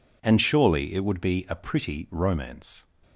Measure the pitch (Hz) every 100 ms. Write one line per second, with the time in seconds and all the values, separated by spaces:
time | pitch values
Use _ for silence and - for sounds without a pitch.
0 | _ _ 113 110 - 151 120 76 71 92
1 | 98 92 95 92 - 85 - 156 - 76
2 | 87 82 95 82 62 - - - _ _
3 | _